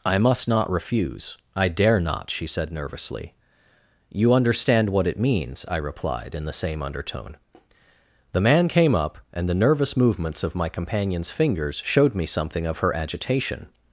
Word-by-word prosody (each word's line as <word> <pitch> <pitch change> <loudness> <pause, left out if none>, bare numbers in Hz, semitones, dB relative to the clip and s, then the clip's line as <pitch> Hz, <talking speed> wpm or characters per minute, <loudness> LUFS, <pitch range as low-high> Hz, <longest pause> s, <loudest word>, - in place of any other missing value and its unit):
"I 95 - +3
must 125 +4 +3
not 110 -2 +2
refuse. 85 -3 -3 0.2
I 95 -1 +2
dare 100 +6 +4
not," 85 -4 -4
she - - -4
said 80 0 -1
nervously. 75 -4 -7 0.8
"You 115 +5 +3
understand 120 -3 +4
what 95 -2 +1
it 90 +2 -2
means," 115 - -1
I - - -2
replied 75 -2 -6
in 75 - -7
the 75 - -6
same 75 -1 0
undertone. 70 0 -8 0.9
The 90 - 0
man 150 - +5
came 165 -5 +4
up, 75 -5 -2 0.2
and 85 +1 -3
the 90 - +1
nervous 140 +7 +3
movements 100 -11 +1
of - - -3
my 85 -2 -2
companion's 90 -1 -3
fingers 80 - -1
showed 140 -5 +4
me 85 -4 -2
something 80 +2 -2
of 80 -3 -4
her - - +1
agitation. 125 +11 -3
95 Hz, 170 wpm, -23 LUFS, 80-120 Hz, 0.9 s, man